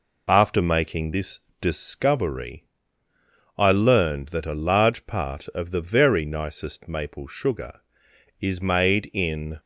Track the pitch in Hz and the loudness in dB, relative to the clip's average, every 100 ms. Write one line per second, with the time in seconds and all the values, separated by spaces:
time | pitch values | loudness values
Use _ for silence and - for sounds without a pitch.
0 | _ _ - 95 107 107 85 82 82 82 | _ _ 4 4 6 2 2 2 0 -4
1 | 80 92 92 - _ _ 90 78 - - | -4 -4 -6 -12 _ _ -2 -2 -6 -2
2 | 135 143 85 64 62 64 _ _ _ _ | 0 0 -2 -4 -10 -12 _ _ _ _
3 | _ _ _ _ _ - 98 98 117 120 | _ _ _ _ _ 2 4 6 6 6
4 | 82 71 69 82 76 76 80 98 113 113 | 4 -2 -4 -6 -4 -4 2 4 4 2
5 | - 104 69 71 - - 85 90 85 113 | -8 -4 -4 -6 -8 -8 -4 -4 0 2
6 | 143 95 76 78 76 - 76 - - 80 | 4 2 -2 -6 -6 -8 -10 -10 -8 -6
7 | 73 - 69 - 139 113 - - _ _ | -6 -10 -12 -4 -4 -4 -10 -14 _ _
8 | _ _ _ _ 95 90 92 90 92 104 | _ _ _ _ -4 -2 0 2 2 2
9 | 104 95 85 78 78 78 | -2 -4 -2 -2 -6 -8